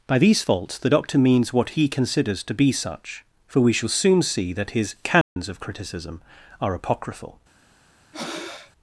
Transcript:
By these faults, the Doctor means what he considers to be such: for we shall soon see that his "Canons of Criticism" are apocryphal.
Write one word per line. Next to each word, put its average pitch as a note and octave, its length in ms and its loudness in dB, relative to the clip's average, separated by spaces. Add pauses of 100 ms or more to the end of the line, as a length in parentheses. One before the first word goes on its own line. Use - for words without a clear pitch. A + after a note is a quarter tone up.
By C3 100 2
these G#3 240 6
faults, F#2 400 -2
the B2+ 100 -2
Doctor D3 300 2
means B2+ 360 4
what A#2+ 180 2
he D#3 180 0
considers B2+ 560 -2
to - 80 -8
be C#3 180 2
such: - 540 -10 (220)
for - 140 2
we A#2+ 120 6
shall A2 160 -2
soon F#3+ 320 4
see F2+ 320 -2
that G2+ 180 -6
his A2 220 -2 (100)
"Canons G2 460 0
of F2+ 100 -12
Criticism" E2+ 640 -12 (400)
are G2 140 -2
apocryphal. - 640 -8 (1400)